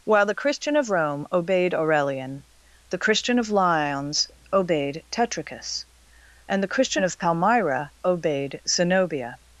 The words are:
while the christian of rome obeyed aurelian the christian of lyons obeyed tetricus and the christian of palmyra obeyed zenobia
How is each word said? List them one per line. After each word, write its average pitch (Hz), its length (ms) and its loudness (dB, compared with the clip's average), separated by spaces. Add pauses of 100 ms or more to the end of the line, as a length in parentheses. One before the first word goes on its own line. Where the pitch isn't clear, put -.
while 208 220 4
the 202 160 -4
christian 294 340 -2
of 277 140 2
rome 151 420 0
obeyed 180 440 0
aurelian 143 680 0 (460)
the 185 80 -4
christian 220 400 0
of 220 140 -2
lyons 147 800 0 (200)
obeyed 160 600 0
tetricus - 720 -6 (640)
and 196 160 0
the 190 100 -4
christian 262 300 2
of - 160 -2
palmyra 170 720 2 (120)
obeyed 156 640 -2
zenobia 170 680 0 (240)